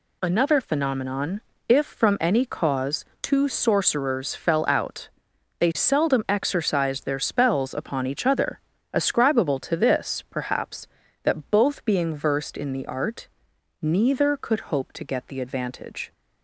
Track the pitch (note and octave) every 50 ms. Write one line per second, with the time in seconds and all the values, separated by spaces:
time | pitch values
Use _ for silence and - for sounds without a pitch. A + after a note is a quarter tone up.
0 | _ _ _ _ - F3 F3+ G#3+ C4 C#4+ D#4 C#4 - _ D#3+ C#3+ C#3 C#3 C3+ C3
1 | C3 C3 C3 C3+ C#3+ D#3 F#3+ G#3+ _ _ _ _ _ - A#3 G3 G3 - - _
2 | - G#3 G3+ - - E3+ G3 A#3 B3+ _ - - - D3+ C#3 C3 C3 C#3 D3+ -
3 | - _ _ _ - - C#4 C4+ C#4 C#4 - - - A#3 G#3 G3+ F#3+ - - D3
4 | C#3 C3+ C3 C3 C3 - - - - - D#3 D#3 - - C#3 B2 F#2 - _ -
5 | - - _ _ _ _ _ _ _ _ _ _ F3 E3+ E3 - - - C4+ D4
6 | D#4+ D4+ C#4 A3+ G3+ - - G3+ - - - F3 D#3 - - C#3+ C#3 C3+ C3+ -
7 | - C#3 C3+ C3+ - - - - B3 B3 F3+ C#3 C3+ C3 - - - - C#3 C3
8 | B2+ C3 C#3+ - - C4 C#4 G#3 - - - _ _ _ _ _ _ _ - E3+
9 | - - - A#3 A#3+ C#4 D4+ B3+ F3+ D3 C#3 C3+ - - E3+ E3 G#3+ B3 E3+ -
10 | - - - - - _ - D#3 - - - - - _ - - - _ _ _
11 | _ _ _ _ _ - - D3+ - _ - G#3 A#3+ D4 C#4+ - _ - G3+ F3+
12 | E3+ E3 D#3 C#3+ - D3+ C#3+ D3 D3 - - - D3+ C#3 C3 C3+ - - B2+ C3
13 | C3+ G#3 A#3 - - _ _ _ _ _ _ _ _ _ _ _ - D#3 D#3+ F#3+
14 | A3+ B3+ C#4 B3 C#4+ C#4+ D4 C#4 - - A3+ - - - - C#3 C3 _ _ -
15 | - - C3+ B2+ - - C3 C3 B2+ B2+ - B2+ B2 B2 B2 - - - - -
16 | - - _ _ _ _ _ _